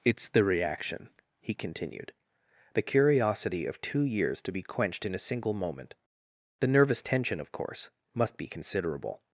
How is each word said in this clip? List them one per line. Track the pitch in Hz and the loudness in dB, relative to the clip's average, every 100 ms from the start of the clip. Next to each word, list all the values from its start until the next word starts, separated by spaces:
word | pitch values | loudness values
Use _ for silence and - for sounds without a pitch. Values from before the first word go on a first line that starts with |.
"It's | 120 117 - | 2 2 2
the | 117 | 4
reaction," | 98 87 85 73 - - - _ _ _ | 4 2 0 -2 -6 -10 -12 _ _ _
he | - | -8
continued. | 107 87 - 82 - - _ _ _ _ _ _ | -6 -6 -6 -8 -8 -14 _ _ _ _ _ _
"The | - | -2
curiosity | - 139 143 139 107 101 107 90 69 | 2 4 6 6 4 2 -2 -2 -4
of | - | -6
two | - 143 | -4 -2
years | 143 107 71 67 | 0 2 0 0
to | - | -4
be | 92 | -6
quenched | - - 101 - | -6 -2 -2 -2
in | 104 | -4
a | 92 | -2
single | - 123 110 | -2 0 -2
moment! | 104 90 67 65 - _ _ _ _ _ _ | -2 -4 -6 -14 -20 _ _ _ _ _ _
The | 131 | 4
nervous | 139 139 123 | 6 6 2
tension, | - 131 120 87 | 0 0 0 -4
of | 73 | -6
course, | - - - - _ _ | -8 -8 -8 -14 _ _
must | 117 117 | -2 -2
be | - - | -2 -10
considerable." | 82 80 101 85 71 57 - _ _ | -6 -2 0 -2 -4 -8 -10 _ _